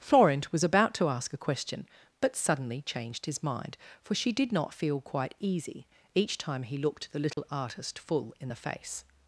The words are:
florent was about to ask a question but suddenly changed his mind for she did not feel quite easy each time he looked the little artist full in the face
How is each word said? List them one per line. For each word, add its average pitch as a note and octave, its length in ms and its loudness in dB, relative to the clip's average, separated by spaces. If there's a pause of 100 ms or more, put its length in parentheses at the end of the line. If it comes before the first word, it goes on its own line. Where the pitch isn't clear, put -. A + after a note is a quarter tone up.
florent D#3 500 6
was D#3 120 2
about F#3+ 320 4
to F3 120 2
ask B2 240 -2
a C#3 60 -8
question - 500 -4 (320)
but C4 160 2
suddenly C3+ 460 0
changed - 460 -8
his D3 140 -6
mind - 360 -4 (260)
for - 100 -4
she A#3+ 180 0
did B3 200 0
not F3+ 220 0
feel D3 260 -2
quite C3 400 -4
easy - 480 -4 (280)
each G3+ 220 2
time C3 260 -4
he A#2+ 140 -6
looked C#3+ 340 -2
the D3 80 -4
little D3 300 -2
artist - 480 -6
full B2+ 440 -4
in B2+ 80 -8
the B2+ 80 -6
face - 500 -8 (240)